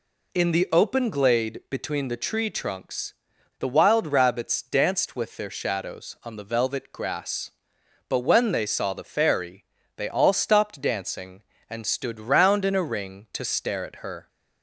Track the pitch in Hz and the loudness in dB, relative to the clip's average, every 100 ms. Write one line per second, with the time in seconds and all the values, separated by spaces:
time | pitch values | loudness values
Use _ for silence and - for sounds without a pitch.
0 | _ _ _ 180 175 165 175 170 208 262 | _ _ _ 0 2 2 4 4 4 2
1 | 247 139 131 120 110 113 _ 131 - 147 | 0 2 4 4 2 -6 _ -8 -4 -2
2 | 135 120 - 220 220 - 117 95 - - | -2 -4 -2 -2 -2 -4 -6 -6 -8 -10
3 | - _ _ _ _ _ 135 135 185 226 | -10 _ _ _ _ _ 0 4 6 4
4 | 175 139 127 120 117 - - 135 160 190 | 2 4 4 2 -6 -8 0 2 2 0
5 | - 127 113 - 101 - 107 98 90 92 | -6 -6 -6 -6 -8 -6 -2 -2 -4 -10
6 | - - 117 107 101 117 127 135 _ - | -14 -14 -12 -12 -2 0 0 -2 _ -8
7 | 98 87 - - - _ _ _ _ _ | -6 -4 -6 -10 -10 _ _ _ _ _
8 | _ 127 127 202 240 135 107 - 101 95 | _ -2 4 4 4 0 -2 -2 -2 -4
9 | - - 156 104 87 95 _ _ _ - | -6 0 2 2 -2 -12 _ _ _ -8
10 | 104 120 156 190 - 208 208 - 135 107 | -4 2 2 2 2 2 2 -2 -2 -2
11 | 92 - 92 95 _ _ _ 113 110 - | -6 -10 -10 -14 _ _ _ -8 -6 -4
12 | 123 110 110 147 190 202 190 190 156 110 | -4 -6 2 4 4 4 0 0 0 -2
13 | 95 95 107 - 127 - 110 98 87 - | -4 -10 -14 -8 -6 -4 -4 -4 -6 -8
14 | 101 87 _ _ _ _ | -10 -10 _ _ _ _